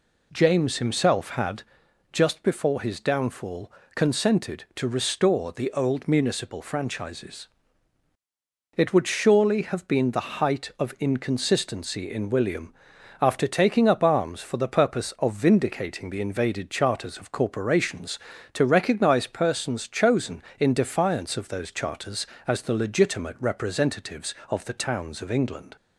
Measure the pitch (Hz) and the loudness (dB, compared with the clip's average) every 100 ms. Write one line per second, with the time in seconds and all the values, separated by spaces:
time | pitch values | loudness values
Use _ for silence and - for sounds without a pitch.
0 | _ _ _ - 160 180 143 - 120 - | _ _ _ 2 4 4 0 -2 -2 2
1 | 180 107 - - 92 110 - _ _ _ | 2 2 -2 -2 -2 -4 -14 _ _ _
2 | _ - 160 - - - 151 139 120 95 | _ 0 0 2 -4 0 -2 -2 -4 -2
3 | - 139 127 - 98 90 101 - _ - | -2 0 -2 -4 -10 -8 -12 -18 _ 0
4 | 151 131 - 208 - - - - 127 123 | 0 2 2 2 0 -12 -12 -6 -4 -2
5 | - - 190 151 85 - 135 - 127 139 | -4 2 2 2 -2 -6 -4 0 0 -2
6 | - 151 131 - - 87 - 147 135 - | 2 2 2 -4 -8 -12 -6 -4 -4 -6
7 | 85 87 - - - _ _ _ _ _ | -10 -12 -16 -18 -20 _ _ _ _ _
8 | _ _ _ _ _ _ _ - 160 185 | _ _ _ _ _ _ _ 0 4 4
9 | - - 220 208 208 214 - 185 - 139 | 2 2 6 6 6 0 -2 -8 0 2
10 | 131 113 - - 147 139 - - 131 - | 2 0 -4 -2 0 0 -6 -6 -6 -2
11 | 139 131 - 127 - 185 - 95 87 104 | -2 0 -2 -2 2 0 0 -8 -8 -8
12 | 92 113 101 131 107 85 82 _ - - | -6 -6 0 2 2 -2 -10 _ -20 -20
13 | - - 135 - 151 - 190 233 226 190 | -20 0 2 2 -2 2 2 4 4 4
14 | 165 147 85 90 - 123 127 - 139 127 | 4 2 0 -10 -8 -4 0 2 2 0
15 | - - 127 104 143 208 127 - 92 - | -6 -2 -2 2 4 4 2 -4 -8 -8
16 | 95 98 101 101 120 101 90 - 135 107 | -8 -6 -4 0 -2 -2 -8 0 0 0
17 | 92 - 98 - 117 - 101 170 - 90 | -8 -14 -14 -2 -2 -2 0 0 0 -8
18 | 85 - - - - - 131 170 - 214 | -12 -12 -14 -20 -16 0 4 4 4 2
19 | 175 131 - - 170 143 - 117 - - | 4 4 0 0 0 0 -4 -6 -6 2
20 | 226 226 - - - - 143 131 127 - | 4 4 -2 -12 -16 0 2 2 0 0
21 | 185 147 85 - 98 95 82 - 80 - | 0 0 -4 -8 -6 -8 -8 -6 -6 -6
22 | - 98 - - - 120 - 113 113 107 | -10 -10 -10 -8 -4 -4 -2 -2 0 2
23 | 190 101 82 - 120 - 107 92 143 - | 2 2 -8 -4 -4 -2 -4 0 0 -2
24 | - 80 - - - 104 - - - 113 | -12 -12 -12 -14 -6 -6 -6 -8 -4 -4
25 | 82 78 92 127 127 80 - - _ | -6 -10 -4 -2 -2 -4 -14 -20 _